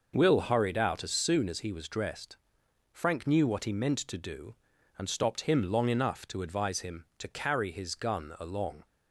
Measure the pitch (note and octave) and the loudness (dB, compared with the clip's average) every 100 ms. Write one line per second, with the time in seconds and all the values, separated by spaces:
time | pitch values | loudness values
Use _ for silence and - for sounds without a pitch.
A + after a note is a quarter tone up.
0 | _ B2+ F3+ B2+ - A#2+ G2 F2+ G#2+ E2 | _ 4 6 6 4 4 4 2 0 0
1 | F2+ - - E3+ G2 E2 A2 E2+ - A2 | -4 -2 2 2 2 -2 -6 -6 -6 -2
2 | G2 - - - _ _ _ _ _ - | -2 -4 -16 -20 _ _ _ _ _ -2
3 | E3+ D3+ C#3 D#3 C#3 G2+ - G2+ C3 C#3+ | 0 0 4 4 4 2 -2 -2 0 -2
4 | - F#2 F2 C#2 D#2 - _ _ _ - | -4 -8 -8 -10 -12 -18 _ _ _ -8
5 | G2 - A#2 - - D#3 F2+ A2 A#2+ A#2+ | -6 0 0 0 2 2 4 2 2 2
6 | C3 - - F#2+ F2 G2+ G2+ F#2 F#2 E2 | 0 -2 -8 -8 -4 -2 -2 -2 -8 -12
7 | - _ G2+ - C#3+ C#3+ G2 F#2 F2 - | -16 _ -12 -4 -2 0 0 -4 -8 -4
8 | A#2 G2 D2+ E2 E2+ G2 F#2 D2+ - _ | -2 -2 -4 -10 -6 -4 -6 -8 -20 _
9 | _ | _